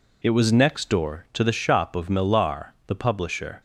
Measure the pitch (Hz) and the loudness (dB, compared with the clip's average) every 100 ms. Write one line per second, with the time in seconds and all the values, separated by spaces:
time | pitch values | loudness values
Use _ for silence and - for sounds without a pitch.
0 | _ _ 117 113 110 117 143 - - 95 | _ _ 0 2 4 4 4 0 -2 -2
1 | 76 78 - - 113 113 - 127 82 90 | -2 -8 -14 -2 -2 0 0 0 0 -6
2 | 85 95 95 110 85 71 - _ _ 101 | -2 -2 2 2 0 -4 -14 _ _ -4
3 | 123 101 85 - 73 - | -2 -2 -6 -6 -10 -12